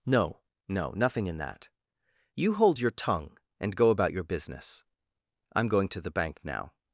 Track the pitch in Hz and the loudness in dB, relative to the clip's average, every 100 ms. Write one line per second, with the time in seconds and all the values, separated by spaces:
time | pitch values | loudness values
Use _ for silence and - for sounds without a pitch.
0 | - 127 82 - _ _ - 95 71 92 | 2 2 2 -4 _ _ -6 -4 -4 0
1 | 123 120 95 80 71 - - _ _ _ | 0 0 -4 -4 -8 -10 -20 _ _ _
2 | _ _ _ - 185 202 220 131 120 - | _ _ _ -2 -2 4 4 6 0 0
3 | - 90 73 _ _ _ 104 98 117 107 | -2 -2 -4 _ _ _ -6 4 4 6
4 | 90 90 85 82 - 65 - - _ _ | 2 0 -4 -6 -6 -10 -12 -14 _ _
5 | _ _ _ _ _ - 117 101 95 92 | _ _ _ _ _ -2 2 2 0 -4
6 | 82 90 82 - 78 57 - _ _ | -6 -4 -4 -6 -8 -8 -10 _ _